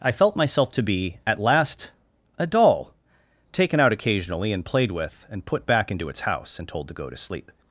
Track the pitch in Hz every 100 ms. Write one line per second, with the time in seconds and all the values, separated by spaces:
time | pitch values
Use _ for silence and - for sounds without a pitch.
0 | 131 123 208 190 147 - 131 - 107 95
1 | 92 - - 107 107 151 151 - - _
2 | _ _ _ - 170 220 208 85 - _
3 | _ _ _ _ _ - 185 151 135 110
4 | 117 101 87 85 107 98 85 131 123 85
5 | 76 - - 101 - 151 - 117 101 90
6 | 78 - - 78 - - 85 80 71 80
7 | 69 62 - 87 - _ _